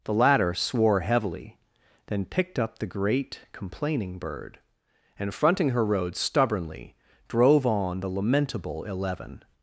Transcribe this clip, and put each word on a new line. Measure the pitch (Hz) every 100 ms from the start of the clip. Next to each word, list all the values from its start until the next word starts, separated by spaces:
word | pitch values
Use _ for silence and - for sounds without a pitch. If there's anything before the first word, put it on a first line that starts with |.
The | -
latter | 107 127 139 90
swore | 90 - 123 110 101
heavily, | 85 120 104 82 - _ _ _ _ _ -
then | 101
picked | 95 - 180 -
up | 113 _
the |
great | 101 101 101 131 135 - -
complaining | - 95 - 147 147 92 90
bird, | 82 71 53 - _ _ _ _ _ -
and | 101
fronting | - 151 185 147
her | 123
road | 107 101 90
stubbornly, | - - - 131 104 80 80 60 _ _ _ _
drove | 117 127 151
on | 127 107 92 90
the | 95
lamentable | 92 104 143 147 107 82 78
eleven. | 98 95 95 92 - 69 _ _